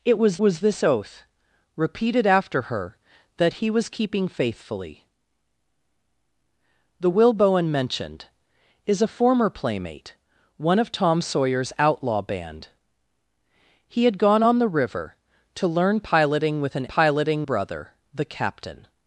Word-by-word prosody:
It 240 -2 +4
was 215 -5 +2
was 205 -6 +2
this 210 -2 0
oath, 100 - 0 0.5
repeated 230 +8 0
after 190 -7 +3
her, 110 -8 -8 0.4
that 170 -1 +2
he 220 -1 -3
was 225 0 0
keeping 205 -4 -3
faithfully. 95 - -7 1.9
The 180 0 +2
Will 230 +6 +5
Bowen 190 -6 +3
mentioned 125 - -4 0.6
is 205 0 0
a 220 - 0
former 245 -3 +3
playmate, 90 - -8 0.4
one 170 +7 +2
of 235 -1 0
Tom 170 -3 +1
Sawyer's 130 -5 -1
outlaw 130 -8 +1
band. 85 -6 -10 1.2
He 240 - -1
had 240 -6 +3
gone 210 +2 +5
on 240 +1 +5
the 235 - +3
river - - -3 0.4
to 190 - -1
learn 185 +6 +1
piloting 150 -3 +1
with 140 0 -4
an 130 -3 -4
piloting 150 0 +1
brother, 130 -10 -5 0.2
the - - -4
"Captain." - - -8
170 Hz, 130 wpm, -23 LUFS, 130-215 Hz, 1.9 s, Will